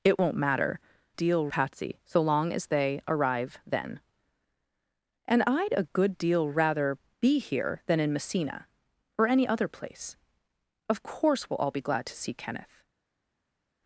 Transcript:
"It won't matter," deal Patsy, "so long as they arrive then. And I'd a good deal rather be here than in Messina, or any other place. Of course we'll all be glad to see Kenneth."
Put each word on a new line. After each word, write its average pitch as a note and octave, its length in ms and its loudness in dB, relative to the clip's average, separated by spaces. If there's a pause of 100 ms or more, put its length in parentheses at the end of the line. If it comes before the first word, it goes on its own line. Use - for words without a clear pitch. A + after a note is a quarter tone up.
"It F#3+ 140 4
won't F3 180 2
matter," C#3 440 0 (360)
deal E3 340 0
Patsy, C3+ 540 -4
"so - 180 2
long D#3 300 2
as - 160 -6
they C#3 400 0
arrive C3 580 -2
then. - 360 -6 (1200)
And A#3 220 2
I'd E4+ 260 0
a F3 200 0
good F#3+ 240 2
deal E3+ 320 2
rather D3+ 480 0 (240)
be C#4 180 4
here - 460 -4
than D#3+ 140 2
in D3+ 140 2
Messina, - 540 -4 (500)
or A3 100 4
any B3+ 200 4
other A3+ 200 0
place. - 500 -12 (720)
Of G#3+ 120 2
course - 480 0
we'll - 80 -4
all C#3 140 0
be C#3 100 -4
glad B2+ 260 -2
to - 80 -12
see - 180 -8
Kenneth." - 500 -12 (1040)